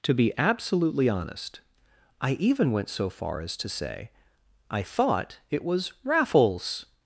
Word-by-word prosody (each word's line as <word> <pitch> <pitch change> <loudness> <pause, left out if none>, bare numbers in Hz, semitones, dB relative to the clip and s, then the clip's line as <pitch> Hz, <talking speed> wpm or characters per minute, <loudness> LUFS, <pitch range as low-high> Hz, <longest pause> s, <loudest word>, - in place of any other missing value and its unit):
To 140 - +3
be 120 -4 +4
absolutely 175 - +2
honest, 95 -8 -4 0.6
I 135 0 +1
even 215 - +3
went 105 -2 -1
so 100 -3 -2
far 90 - -6
as 80 +1 -6
to - - -5
say - - -7 0.6
I - - -1
thought - - 0
it 145 - -1
was 180 +1 -1
Raffles!" 270 - +3
145 Hz, 145 wpm, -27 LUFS, -, 0.6 s, be